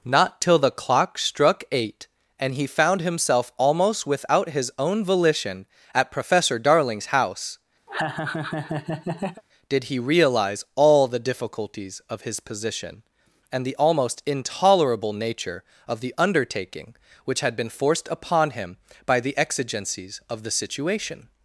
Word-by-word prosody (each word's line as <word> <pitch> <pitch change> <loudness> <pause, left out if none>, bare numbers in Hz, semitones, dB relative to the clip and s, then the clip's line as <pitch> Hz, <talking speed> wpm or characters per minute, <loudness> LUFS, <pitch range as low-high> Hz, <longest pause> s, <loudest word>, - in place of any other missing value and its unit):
Not 185 +8 +3
till 175 -1 +6
the 140 - +3
clock - - +1
struck - - +3
eight 110 -3 -3 0.3
and 130 -1 -2
he 145 +1 -2
found 160 +7 +3
himself 155 -8 +1
almost 175 - +2
without 145 +3 +1
his 135 -5 -2
own 200 +10 0
volition 155 - +1 0.3
at - - +2
Professor 180 -8 +2
Darling's 125 -5 +3
house, - - -1 2.1
did 135 -2 0
he 130 -1 -4
realize 125 - +3
all 145 -1 +7
the 125 0 -4
difficulties 105 -5 -7
of 115 -2 -9
his 115 -3 -5
position 110 -3 -8 0.5
and 130 0 -3
the 130 - -5
almost 145 -5 +2
intolerable 135 - +2
nature 115 +2 -6 0.2
of 120 -1 -5
the 125 -1 -6
undertaking 165 - -1 0.3
which - - -1
had 115 - -1
been 115 -1 -4
forced 145 +7 0
upon 165 -1 +1
him 100 -8 -9 0.3
by 125 -2 +3
the 135 +3 -5
exigencies 110 -9 -3
of 115 -2 -8
the 115 - -8
situation. 180 - -3
135 Hz, 135 wpm, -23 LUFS, 115-160 Hz, 2.1 s, all